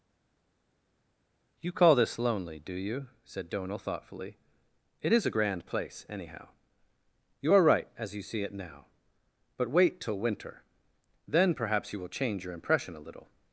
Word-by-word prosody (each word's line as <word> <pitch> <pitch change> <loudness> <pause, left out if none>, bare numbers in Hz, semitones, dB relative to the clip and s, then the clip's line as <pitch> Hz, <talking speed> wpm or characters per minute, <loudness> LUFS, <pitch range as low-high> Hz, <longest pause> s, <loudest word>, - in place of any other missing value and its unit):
"You 175 +2 -4
call 170 -4 +8
this 120 -2 +2
lonely, 95 -10 -2
do 90 +5 -10
you!" 110 +9 -5 0.2
said 95 -3 -9
Donal 100 +1 -4
thoughtfully." - - -8 0.7
It - - +1
is 235 -2 +5
a - - +2
grand 105 -5 -1
place, - - -5
anyhow!" - - -11 0.9
"You 155 +7 +4
are 200 -1 +9
right 160 - +5
as 110 -4 -7
you 105 - -6
see 110 +1 -4
it 100 - -5
now. 80 -8 -11 0.7
But 125 -2 -1
wait 180 +4 +4
till 105 -3 -3
winter! 110 0 -4 0.6
Then 175 +3 +4
perhaps 110 -5 -1
you 105 - -6
will 90 - -8
change 105 -7 -3
your 90 -1 -7
impression 85 - 0
a - - -13
little." - - -15
105 Hz, 160 wpm, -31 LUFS, 95-140 Hz, 0.9 s, are